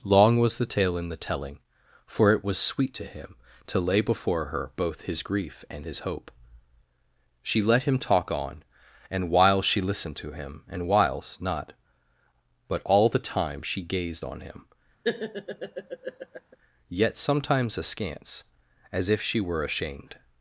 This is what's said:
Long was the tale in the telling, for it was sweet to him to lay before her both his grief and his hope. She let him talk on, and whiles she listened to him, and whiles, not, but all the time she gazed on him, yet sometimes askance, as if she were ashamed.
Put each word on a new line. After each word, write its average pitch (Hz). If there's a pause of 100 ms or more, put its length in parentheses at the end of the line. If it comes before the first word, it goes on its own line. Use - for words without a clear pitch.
Long 104
was 117
the 123
tale 92
in 85
the 80
telling, 71 (480)
for 107
it 104
was 98
sweet -
to 101
him - (320)
to -
lay 92
before 90
her 71
both -
his 87
grief 95
and 76
his 82
hope. - (1120)
She -
let 117
him 131
talk 95
on, 71 (480)
and 92
whiles 95
she -
listened 92
to 73
him, 76
and 87
whiles, 87
not, 87 (960)
but 87
all 104
the -
time 76
she -
gazed 85
on 67
him, - (2250)
yet 95
sometimes 139
askance, - (480)
as 95
if 104
she -
were 85
ashamed. 73 (240)